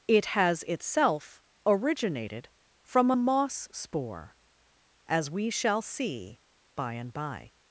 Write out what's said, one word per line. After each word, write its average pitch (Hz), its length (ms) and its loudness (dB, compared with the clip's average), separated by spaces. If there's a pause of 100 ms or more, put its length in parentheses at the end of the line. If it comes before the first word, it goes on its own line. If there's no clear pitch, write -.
It 214 200 4 (100)
has 175 260 2
itself - 800 0 (220)
originated 190 840 0 (320)
from 254 300 4
a 262 60 4
moss 262 580 0
spore; 110 640 -8 (720)
as 156 240 -2
we 208 200 -4
shall 214 300 0
see 120 600 -8 (340)
by 123 180 -4
and 120 200 -8
by. 139 400 -8 (180)